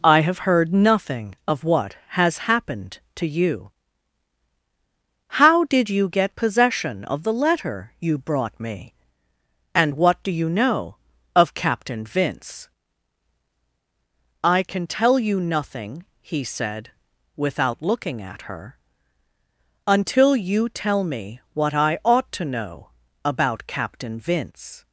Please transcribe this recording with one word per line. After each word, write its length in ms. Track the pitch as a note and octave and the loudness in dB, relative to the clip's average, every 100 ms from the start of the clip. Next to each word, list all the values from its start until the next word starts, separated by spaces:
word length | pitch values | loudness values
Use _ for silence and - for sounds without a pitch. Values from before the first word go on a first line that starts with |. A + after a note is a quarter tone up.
I 180 | E3 D#3 | 8 6
have 280 | D#3+ F#3 - | 4 0 2
heard 240 | F3 E3 | 2 4
nothing 640 | F#3+ G#3+ A3 - B2+ G#2 F#2+ - | 4 4 4 0 -8 -8 -10 -4
of 160 | D3+ | -2
what 320 | D#3+ D#3+ G2+ - _ | 2 0 0 -12 _
has 400 | - F3 - - | -6 -6 -8 -4
happened 500 | A#3 - A2+ F2+ - _ | -4 -4 -10 -12 -16 _
to 120 | - E3 | -8 -6
you. 420 | D3+ F3+ A2 G2+ _ _ _ _ _ _ _ _ _ _ _ _ _ _ _ _ | -2 -2 -2 -10 _ _ _ _ _ _ _ _ _ _ _ _ _ _ _ _
How 280 | - D4 E4+ | 4 6 6
did 260 | E4 C4 G#3+ | 4 2 2
you 180 | G3+ G3 | 0 0
get 260 | F#3+ F#3+ | 0 -2
possession 720 | - A3+ G#3 B3 - D3+ G2+ | -2 -2 2 2 2 -6 -8
of 160 | - D3 | -6 -4
the 120 | G3 | -2
letter 580 | A3+ D4+ E4+ D#3 G2+ G#2+ _ | 0 0 0 -4 -8 -12 _
you 180 | E3+ D3 | -4 -4
brought 420 | D3 C#3+ A2+ _ | -2 -2 -2 _
me, 360 | A#2 G2+ - _ _ _ _ _ _ _ _ | -10 -10 -14 _ _ _ _ _ _ _ _
and 180 | - D#3 | 2 2
what 320 | C#3+ F3 F3+ | 4 4 4
do 80 | G3 | -4
you 180 | E3 E3 | -2 -2
know 460 | F3+ B3+ E3 F2 - _ _ _ | 0 0 0 -6 -12 _ _ _
of 180 | F3+ E3+ | 4 4
Captain 540 | - E3 A#2+ - A2+ A2 | 2 -2 -2 -6 -8 -4
Vince?" 600 | F#3 E3 - - - - _ _ _ _ _ _ _ _ _ _ _ _ _ _ _ _ _ | 0 0 -2 -16 -18 -20 _ _ _ _ _ _ _ _ _ _ _ _ _ _ _ _ _
"I 220 | E3+ F3+ | 2 2
can 240 | F#3+ F#3+ E3+ | 0 -6 -6
tell 320 | - A#3 C4 | 2 4 4
you 220 | G#3+ G3 | 2 0
nothing," 640 | E3+ D#3+ C#3 B2 G#2 D3+ - _ | 0 -2 -4 -10 -10 -12 -16 _
he 240 | - D3+ | -6 -6
said, 460 | B2+ - A2 G#2+ A2+ _ _ _ _ | -6 -6 -6 -6 -12 _ _ _ _
without 480 | - C#3+ - C3 A#2 | -6 -4 0 -2 -2
looking 400 | E3 A#3 E3+ A#2+ | -4 -4 -6 -8
at 200 | F#2+ - | -10 -14
her, 360 | - F2+ G2 - _ _ _ _ _ _ _ _ _ _ | -12 -12 -12 -18 _ _ _ _ _ _ _ _ _ _
"until 520 | - G3+ F#3+ C4 C#4 C4+ | 0 0 2 4 4 4
you 320 | F#3 G3+ A#3 | 0 0 -2
tell 340 | - G#3+ G3+ | -4 -2 0
me 380 | F#3 B2 G2 B2 _ | 0 -4 -8 -14 _
what 200 | D3+ D3 | -2 0
I 240 | D3 D3+ E3 | 2 0 0
ought 260 | A3+ A#3+ - - | 2 2 0 -8
to 60 | |
know 460 | D#3+ B2 G2 E2 - _ _ _ | -4 -4 -6 -10 -18 _ _ _
about 420 | D3 C3 C#3 A2+ - | -4 0 0 -2 -8
Captain 540 | - A#2 _ A#2+ A2+ | -6 -6 _ -10 -8
Vince." 640 | G#2+ E3+ A#2+ - - - _ | -2 -2 -4 -12 -20 -20 _